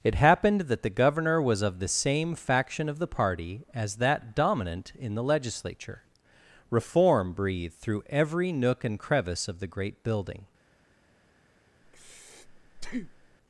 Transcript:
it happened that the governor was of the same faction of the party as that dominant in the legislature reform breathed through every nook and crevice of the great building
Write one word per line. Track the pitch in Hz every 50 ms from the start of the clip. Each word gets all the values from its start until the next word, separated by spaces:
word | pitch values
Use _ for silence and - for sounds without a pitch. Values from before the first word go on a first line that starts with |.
| -
it | 120 104
happened | - 139 151 180 - - 208 208 202
that | 180 135 117 -
the | - 110
governor | 95 117 123 143 147 160 160 160 160 165
was | 147 123 110 95
of | 104 101 90 90
the | 95
same | 87 - - - 143 139 151 160 170 165
faction | - - - 131 127 131 - - - 156 151
of | 147
the | 151 175
party | - - - 113 95 92 85 82 85 95 120 - - -
as | 120 107 101 101
that | 113 123 131 151 - - 117 107
dominant | 143 151 185 214 139 95 85 85 - - - -
in | - 135 110 104
the | 113 120
legislature | 139 151 156 127 117 - - - 90 - _ - - 95 - _ _ _ _ _ _ _ - - - - - _ _
reform | 120 113 - - - 170 185 180 151 110 92 90 85
breathed | 95 98 98 95 90 85 80 -
through | - - 117 104 104 - -
every | - 143 156 147 160 175 180 185
nook | 175 139 123 123 127 _ -
and | 117 107
crevice | 98 - - 151 139 95 87 85 - -
of | - 90 87
the | 98
great | 87 - 98 98 104 - _
building | _ 117 110 104 92 92 - 98 98 _ _ _ _ _ _ _ _ _ _ _ _ _ _ _ _ _ _ _ _ _ _ _ _ _ _ _ _ - - - - - - - - - - - - - - - - - - - - - - 254 180 - - - - _ _ _ _